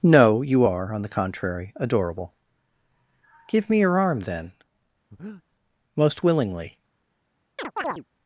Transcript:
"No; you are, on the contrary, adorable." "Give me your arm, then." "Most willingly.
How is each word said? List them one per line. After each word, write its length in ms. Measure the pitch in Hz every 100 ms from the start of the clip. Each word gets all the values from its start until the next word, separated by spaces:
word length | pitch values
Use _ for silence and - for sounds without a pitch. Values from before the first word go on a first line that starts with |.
"No; 380 | 175 156 113 110
you 220 | 139 131
are, 320 | 117 90 92
on 80 | 107
the 80 | 101
contrary, 640 | - 95 - 95 90 98 -
adorable." 580 | 123 120 87 87 87 _ _ _ _ _ _ _ _ _ _ _ -
"Give 180 | 220 208
me 120 | 220
your 200 | 190 180
arm, 220 | 190 131
then." 320 | 95 85 82 _ _ _ _ _ _ 104 196 196 _ _ _ _ _ -
"Most 260 | 151 -
willingly. 560 | 175 160 107 87 82 _ _ _ _ _ _ _ _ - 453 - 349 175 - _